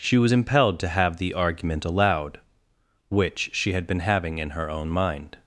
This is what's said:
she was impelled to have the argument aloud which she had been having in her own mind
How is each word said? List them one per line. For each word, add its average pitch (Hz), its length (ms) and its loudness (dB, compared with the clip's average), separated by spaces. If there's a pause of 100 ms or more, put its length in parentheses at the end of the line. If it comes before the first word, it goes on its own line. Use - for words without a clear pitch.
she - 140 2
was 120 160 4
impelled 120 480 2
to 92 100 -4
have 87 300 0
the 90 160 -4
argument 82 500 -2
aloud 85 560 0 (680)
which - 440 0
she - 200 -2
had 90 160 -2
been 92 100 0
having 85 400 0
in 76 120 -4
her 78 200 -6
own 78 200 -4
mind 82 460 -2 (100)